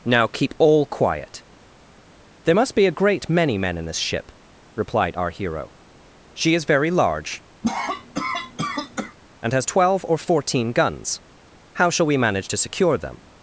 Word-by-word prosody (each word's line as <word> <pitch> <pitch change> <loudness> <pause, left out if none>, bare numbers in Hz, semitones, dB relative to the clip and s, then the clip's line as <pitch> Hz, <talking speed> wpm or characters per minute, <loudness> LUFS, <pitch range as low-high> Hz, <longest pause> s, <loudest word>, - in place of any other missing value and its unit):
Now 120 -1 +5
keep 135 +5 -3
all 155 -2 +6
quiet." - - -3 1.0
"There 165 +4 +5
must 235 +5 +3
be 210 -4 +5
a 180 -6 +1
great 195 -3 +1
many 165 - +2
men 90 -2 -2
in 80 - -7
this 80 - -6
ship," - - -3 0.4
replied - - -1
our 90 0 -3
hero; 85 -5 -8 0.6
"she 165 0 +3
is 170 -3 0
very 145 +4 +3
large, 180 - 0 2.0
and 115 - -3
has 130 -1 +2
twelve 190 -1 +3
or 165 -1 +1
fourteen 140 -8 0
guns - - 0 0.5
how 180 -1 +4
shall 170 0 +3
we 145 -2 +2
manage 105 -7 0
to - - -2
secure - - +2
them?" - - -12
145 Hz, 150 wpm, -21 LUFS, 115-170 Hz, 2.0 s, all